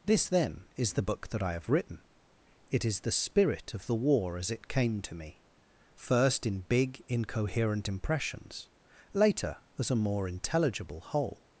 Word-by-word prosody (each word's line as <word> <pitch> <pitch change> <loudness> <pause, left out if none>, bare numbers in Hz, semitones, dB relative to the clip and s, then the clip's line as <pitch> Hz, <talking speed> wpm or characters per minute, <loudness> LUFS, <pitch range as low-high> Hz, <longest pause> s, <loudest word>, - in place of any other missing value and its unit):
This, 215 0 +4
then, 180 -4 +1
is 120 -7 +1
the - - +1
book - - -4
that 110 - -3
I 90 -2 -1
have 85 -2 -9
written. - - 0 0.7
It - - +1
is 105 -5 0
the - - -2
spirit 200 - +2
of 95 - -8
the 115 - +1
war 115 -9 +2
as 90 +4 -2
it 115 - -7
came 115 -6 +1
to 85 - -8
me, 80 -2 -13 0.5
first 130 0 +3
in 95 -3 -2
big 130 +6 +1
incoherent 110 -2 -1
impressions, 135 +10 -4 0.5
later 210 0 +3 0.2
as 130 - -1
a 130 - +3
more 100 -3 0
intelligible 95 - -1
whole. 145 - -4
115 Hz, 165 wpm, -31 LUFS, 95-135 Hz, 0.7 s, This